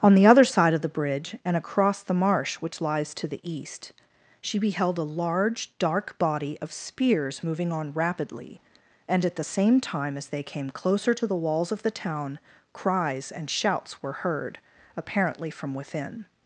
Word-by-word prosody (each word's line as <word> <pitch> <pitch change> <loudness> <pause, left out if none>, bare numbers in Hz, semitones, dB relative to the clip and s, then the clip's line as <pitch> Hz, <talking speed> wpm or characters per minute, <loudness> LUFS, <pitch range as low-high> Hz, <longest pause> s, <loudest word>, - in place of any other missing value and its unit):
On 200 -1 +11
the 195 +1 +9
other 250 +4 +12
side 170 -10 +5
of 165 - +1
the 165 - -2
bridge, 150 +4 -3
and 180 -1 +1
across 200 +4 +1
the 200 -2 -3
marsh 190 +2 +2
which 165 +1 -8
lies 150 -1 -1
to 165 - -5
the 140 -3 -8
east, 165 -4 -9 0.5
she 215 - -2
beheld 190 -4 0
a 155 -2 -3
large, 180 +7 -1
dark 185 +3 -1
body 150 -3 -1
of 150 +1 -9
spears 155 - -1
moving 170 +1 -2
on 155 -2 -4
rapidly, 160 0 -4 0.5
and 185 0 +2
at 175 0 -1
the 160 - -4
same 205 - +4
time, 145 - -4
as 140 0 -8
they 145 0 -5
came 140 -1 -7
closer 200 - +1
to 235 0 -2
the 200 -4 -1
walls 165 0 -1
of 215 -1 -3
the 225 - 0
town, 150 -9 -6 0.4
cries 160 -9 -1
and 155 -5 -9
shouts - - -1
were - - -7
heard, - - -3 0.4
apparently 170 -4 -2
from 150 -2 -8
within. 150 +9 -8
170 Hz, 180 wpm, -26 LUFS, 150-195 Hz, 0.5 s, other